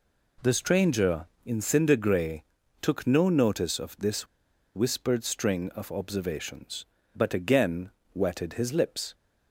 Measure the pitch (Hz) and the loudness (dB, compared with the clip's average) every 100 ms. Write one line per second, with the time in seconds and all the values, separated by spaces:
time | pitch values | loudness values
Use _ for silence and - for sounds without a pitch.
0 | _ _ _ - 127 120 - 180 185 113 | _ _ _ -2 0 0 2 4 4 4
1 | 92 82 82 _ 117 113 - 147 156 131 | 2 0 -6 _ -6 -4 2 2 4 4
2 | 104 92 80 78 _ _ _ _ - - | 4 2 0 -6 _ _ _ _ -4 -2
3 | - 143 185 160 113 - 85 - 69 - | 2 4 4 4 2 2 -4 -4 -8 -4
4 | 104 101 - _ _ _ _ 92 123 - | -4 -4 -12 _ _ _ _ -2 -2 -2
5 | 127 120 - - 107 92 90 - 98 90 | -2 -2 -2 -2 0 0 -4 -8 -8 -8
6 | 92 98 90 73 - 69 - - - _ | -4 -4 -4 -6 -8 -14 -14 -14 -14 _
7 | _ - 113 95 87 135 87 85 92 _ | _ -2 -2 0 2 2 2 -2 -8 _
8 | _ 92 92 - 85 - 120 156 - - | _ -2 -2 -2 -8 -4 -4 -2 -2 -4
9 | - - _ _ _ | -12 -14 _ _ _